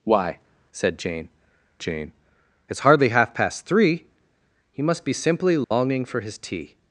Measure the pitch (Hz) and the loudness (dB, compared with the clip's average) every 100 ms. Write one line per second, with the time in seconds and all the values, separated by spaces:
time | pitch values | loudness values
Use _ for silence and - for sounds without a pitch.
0 | - 107 87 - _ _ _ - 98 82 | 4 2 2 -6 _ _ _ -2 -2 -2
1 | 92 82 80 _ _ _ _ _ - 80 | -6 -6 -10 _ _ _ _ _ -6 -6
2 | 76 _ _ _ _ _ _ - 135 151 | -8 _ _ _ _ _ _ 0 4 6
3 | 131 117 117 - 98 - - 196 190 170 | 4 2 0 0 -4 -4 -2 2 2 0
4 | _ _ _ _ _ _ _ - 151 165 | _ _ _ _ _ _ _ -4 -2 -2
5 | - 127 160 165 180 165 120 117 131 131 | -4 -2 0 0 0 0 0 0 0 -2
6 | 123 123 104 - - 92 71 _ _ | -4 -6 -8 -14 -10 -10 -10 _ _